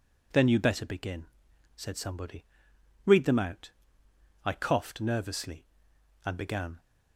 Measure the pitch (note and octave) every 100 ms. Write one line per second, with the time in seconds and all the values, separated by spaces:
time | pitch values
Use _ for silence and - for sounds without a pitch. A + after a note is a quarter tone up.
0 | _ _ _ C#3 B2+ A#2 A#2 G2+ G#2+ F#2
1 | G2+ F2 D#2+ _ _ _ _ - - F#2
2 | - F2+ F2+ D#2+ _ _ _ _ _ _
3 | - G3 C#3 A#2+ F2+ - - _ _ _
4 | _ _ _ _ G2+ - - B2 - -
5 | A2 A#2 G2+ - - D#2+ _ _ _ _
6 | _ _ G2 F2+ G2+ G#2 E2+ E2+ _ _
7 | _